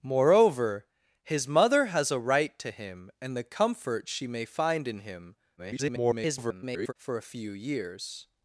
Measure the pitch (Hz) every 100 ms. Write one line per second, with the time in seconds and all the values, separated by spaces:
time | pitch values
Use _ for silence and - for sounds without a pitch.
0 | 131 131 139 202 226 127 113 101 _ _
1 | _ _ - 156 131 151 233 277 254 170
2 | 143 131 117 139 156 - 127 107 101 90
3 | 92 _ 131 123 120 - 226 233 - 113
4 | - - 123 120 113 - 160 160 127 104
5 | 104 90 87 - _ _ 90 123 139 120
6 | 120 117 156 131 117 - 127 123 113 -
7 | - 117 - 123 107 101 123 139 87 95
8 | - - - _